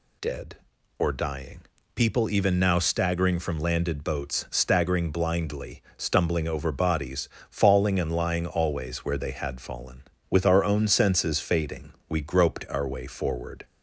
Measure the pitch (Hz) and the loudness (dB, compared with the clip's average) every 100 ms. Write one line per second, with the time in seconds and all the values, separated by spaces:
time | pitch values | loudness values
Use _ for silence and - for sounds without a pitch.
0 | _ _ - 65 78 - _ _ _ _ | _ _ -6 -6 -10 -16 _ _ _ _
1 | 78 67 76 69 65 - - _ _ - | -2 0 -4 -4 -10 -16 -20 _ _ 0
2 | 113 117 104 101 95 90 92 87 - - | 0 2 0 2 2 4 4 2 0 0
3 | 92 87 92 87 - 80 82 85 85 73 | 0 2 2 2 -2 -2 0 0 0 -2
4 | 80 73 69 - - - - 92 85 90 | -2 -4 -4 -6 -4 -4 2 2 2 0
5 | 85 85 82 85 80 71 64 62 _ - | 0 -2 0 0 -2 -6 -10 -14 _ -12
6 | - 95 85 85 80 80 82 69 90 82 | 0 2 2 0 0 0 -2 0 2 2
7 | 67 65 - - - - 104 101 104 95 | -2 -8 -10 -16 -20 4 6 6 2 0
8 | 80 85 85 85 82 85 80 71 64 69 | 0 0 0 0 -2 0 0 -2 -6 -6
9 | 71 71 69 67 71 64 - 60 64 64 | -4 -2 -4 -4 -6 -8 -10 -10 -10 -16
10 | - _ _ 95 95 95 90 104 107 - | -20 _ _ 4 6 4 4 2 2 2
11 | 104 92 85 76 - 80 76 71 - - | 4 2 0 -2 0 -2 -2 -8 -12 -20
12 | _ 80 71 92 87 - - 71 69 65 | _ -4 0 4 4 0 -6 -4 -4 -6
13 | 64 - 69 62 62 - - _ | -8 -4 -4 -4 -8 -14 -18 _